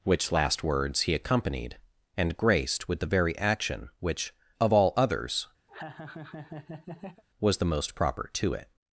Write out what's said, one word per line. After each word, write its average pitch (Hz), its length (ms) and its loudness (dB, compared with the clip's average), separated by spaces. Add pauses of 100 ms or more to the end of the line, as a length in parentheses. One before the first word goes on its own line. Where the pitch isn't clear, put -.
Which 90 280 2
last 78 320 2
words 69 380 0
he 82 120 2
accompanied 69 640 -2 (400)
and 85 180 0
graced 98 540 0
with 87 100 -2
the 82 60 -2
very 87 340 2
action, 104 520 -2 (100)
which, - 340 -4 (260)
of 110 140 4
all 101 240 6
others, 80 520 -2 (1900)
was 104 180 4
the - 80 2
most 78 280 0
proper - 400 -2
to 82 200 0
it. - 140 -10 (240)